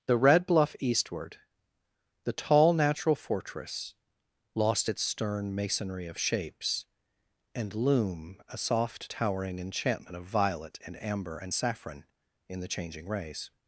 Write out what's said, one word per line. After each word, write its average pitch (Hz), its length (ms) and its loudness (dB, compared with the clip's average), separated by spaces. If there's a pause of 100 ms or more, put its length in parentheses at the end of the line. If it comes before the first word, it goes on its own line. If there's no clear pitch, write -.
The 123 100 6
red 143 280 8
bluff 156 340 4
eastward, 90 580 -2 (840)
the 120 100 -2
tall 151 400 6
natural 151 420 2
fortress, - 800 -6 (600)
lost 110 340 2
its 107 160 -2
stern 104 520 -4
masonry 95 520 -4
of 82 100 -8
shapes, - 680 -4 (720)
and 104 200 -4
loom 101 760 0
a - 80 -10
soft - 540 -2
towering 95 500 -2
enchantment 95 560 -4
of 87 100 -10
violet 92 600 0
and - 180 -10
amber 98 360 -4
and 92 160 -8
saffron 82 520 -4 (440)
in 92 120 -6
the 90 80 -6
changing 82 380 -8
rays. 90 440 -6 (180)